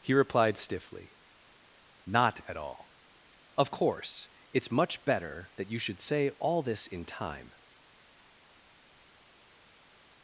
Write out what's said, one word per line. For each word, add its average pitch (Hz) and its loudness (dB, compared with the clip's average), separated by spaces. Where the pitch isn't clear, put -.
He 131 2
replied 113 6
stiffly, - -10
"Not 113 4
at 85 -8
all. 73 -12
Of 143 2
course, - -2
it's - 0
much 147 0
better 87 -2
that 98 -6
you 113 -4
should 107 -4
say 143 0
all 165 0
this 117 0
in 87 -8
time 69 -8